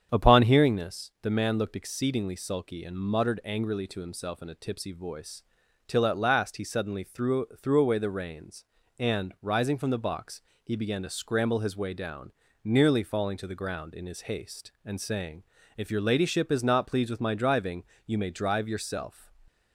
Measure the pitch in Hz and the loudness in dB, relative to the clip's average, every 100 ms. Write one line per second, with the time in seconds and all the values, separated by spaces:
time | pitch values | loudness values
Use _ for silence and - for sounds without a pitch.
0 | _ 117 120 123 117 139 147 101 85 - | _ 6 10 10 10 8 6 2 -4 -10
1 | - _ 107 107 113 110 107 98 - - | -16 _ 0 2 2 0 -2 -6 -10 -4
2 | 135 127 98 90 - 92 - 87 82 90 | -2 0 -4 -6 -6 -6 -6 -12 -8 -4
3 | 98 110 117 104 - 107 110 101 95 98 | 0 2 2 0 -4 -4 -2 -2 -4 -8
4 | 87 90 90 87 85 80 - 101 98 87 | -10 -8 -8 -8 -12 -10 -10 -8 -10 -10
5 | 90 78 - - _ _ _ _ - 120 | -10 -10 -12 -18 _ _ _ _ -2 2
6 | 113 95 113 131 101 - 101 117 104 98 | 2 2 2 2 0 -8 -6 -4 -4 -6
7 | 92 - 123 131 120 - 135 147 135 110 | -8 -4 0 0 -4 -6 2 4 4 2
8 | 107 95 87 78 - - _ _ _ - | 0 -4 -8 -10 -16 -20 _ _ _ -4
9 | 120 107 92 - 101 107 127 143 135 123 | 0 0 -4 -8 -2 0 2 0 0 -2
10 | 110 85 - - _ _ - 113 107 101 | -2 -6 -8 -18 _ _ -6 -4 -2 -4
11 | 92 - - 113 117 101 107 92 95 90 | -6 -10 -2 0 2 2 0 -2 -6 -4
12 | 90 73 64 _ _ _ 107 123 151 127 | -8 -10 -16 _ _ _ 2 6 6 4
13 | 104 107 98 95 92 92 95 85 78 78 | 0 -2 -2 -4 -8 -6 -6 -6 -8 -10
14 | 90 87 - 98 - - - _ 107 98 | -10 -10 -8 -8 -8 -16 -18 _ -10 -8
15 | - 107 85 80 _ _ _ - 101 107 | -4 -6 -6 -12 _ _ _ -10 -4 0
16 | 104 131 170 170 160 139 123 127 120 131 | 2 2 2 0 0 0 4 2 2 0
17 | 117 117 117 104 127 135 92 87 - _ | 0 -2 -2 0 2 2 0 -8 -12 _
18 | - 107 95 87 98 107 110 107 - 95 | -4 -2 -2 -2 -2 -2 -2 -6 -6 -8
19 | 64 - - - - _ _ | -8 -14 -20 -20 -20 _ _